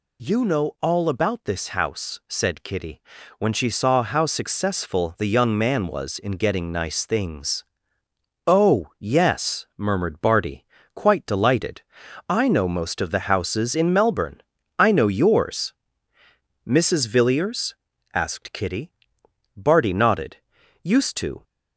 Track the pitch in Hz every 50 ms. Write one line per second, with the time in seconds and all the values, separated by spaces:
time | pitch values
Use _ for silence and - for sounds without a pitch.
0 | _ _ _ _ 117 127 202 247 254 202 165 147 147 151 - _ - 160 170 175
1 | 170 160 135 117 160 190 240 - _ - 98 - - - - 95 85 73 - -
2 | - - - - _ _ - - - 95 82 - _ - 101 92 - 80 73 _
3 | _ _ - - - - - _ 104 110 107 - 127 120 - - - 131 131 127
4 | 113 101 120 151 160 147 - - 117 - - - - 196 190 - - - - 92
5 | 87 82 85 - 107 104 101 120 123 117 107 104 110 120 139 127 95 82 71 69
6 | 67 73 - - - 104 98 87 107 104 95 92 85 85 85 85 82 80 - -
7 | - _ 113 110 98 85 78 71 71 - - - - _ _ _ _ _ _ _
8 | _ _ _ _ _ _ _ _ _ 170 180 196 208 202 147 98 78 - _ _
9 | - 104 123 160 180 151 80 - - - - - - _ _ - 101 104 101 92
10 | 87 85 78 - - 110 113 107 - 76 65 - _ _ _ _ _ _ _ -
11 | - 208 208 147 _ - 107 98 104 123 135 110 - 64 - - _ _ _ -
12 | - - - - _ - 175 214 262 269 190 113 95 90 87 87 85 - - -
13 | 101 85 95 95 - 101 98 95 85 - - 110 113 120 135 156 165 175 180 196
14 | 220 233 175 107 85 71 - _ _ _ _ _ _ _ _ - 185 220 208 160
15 | 113 104 95 98 143 214 220 123 82 - - - - - _ _ _ _ _ _
16 | _ _ _ _ _ _ _ _ _ _ _ _ _ - 123 156 165 - 185 151
17 | 123 107 104 123 117 127 131 143 180 214 240 - - - - _ _ _ _ _
18 | _ _ - 90 82 - - - _ - - - 104 90 87 104 151 - _ _
19 | _ _ _ _ _ _ _ _ _ _ _ 101 98 147 160 170 127 101 90 95
20 | 117 117 101 78 69 - - _ _ _ _ _ _ _ _ _ _ 156 214 277
21 | 269 - - - - 76 64 - _ _ _ _ _ _ _